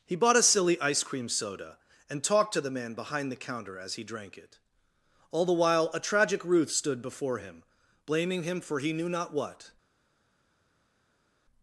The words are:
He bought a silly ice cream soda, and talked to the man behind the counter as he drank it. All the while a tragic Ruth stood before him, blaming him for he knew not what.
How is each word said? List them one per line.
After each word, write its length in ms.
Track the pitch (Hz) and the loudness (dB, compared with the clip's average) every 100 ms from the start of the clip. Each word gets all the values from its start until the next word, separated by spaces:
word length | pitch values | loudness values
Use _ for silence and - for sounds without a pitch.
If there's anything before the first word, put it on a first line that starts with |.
He 100 | _ | _
bought 220 | 180 233 240 | 2 4 6
a 60 | |
silly 360 | - 208 175 170 | 6 6 4 2
ice 220 | 143 143 | 2 0
cream 260 | - 135 117 | -2 -6 -4
soda, 480 | - 107 90 80 - _ _ _ | -4 -4 -8 -12 -16 _ _ _
and 140 | 143 | -4
talked 300 | 143 208 214 | 2 4 4
to 60 | 170 | 0
the 100 | 139 | -2
man 240 | 131 117 | -6 -6
behind 360 | 113 110 147 139 | -8 -6 -4 -4
the 100 | 117 | -8
counter 360 | - 123 98 92 | -8 -8 -8 -12
as 160 | 95 | -10
he 100 | - | -10
drank 340 | 107 110 98 - | -10 -10 -12 -18
it. 200 | - _ _ _ _ _ _ _ _ | -20 _ _ _ _ _ _ _ _
All 160 | 156 | -2
the 80 | 180 | 2
while 380 | 175 165 165 165 | 4 4 4 2
a 60 | 165 | -2
tragic 440 | - 208 214 196 | 0 4 4 2
Ruth 280 | 170 175 147 | 4 4 4
stood 300 | - 151 123 | 0 -2 -4
before 360 | 123 - 139 117 | -6 -6 -4 -4
him, 260 | 95 85 _ _ _ _ | -6 -18 _ _ _ _
blaming 380 | - 156 175 185 | -4 -2 0 -2
him 180 | 160 180 | -2 -6
for 180 | - 147 | -4 -2
he 140 | 147 | -2
knew 160 | 160 175 | -2 -2
not 220 | 175 170 | -2 -2
what. 400 | 147 107 87 - _ _ _ _ _ _ _ _ _ _ _ _ _ _ _ _ _ _ _ | -4 -4 -8 -20 _ _ _ _ _ _ _ _ _ _ _ _ _ _ _ _ _ _ _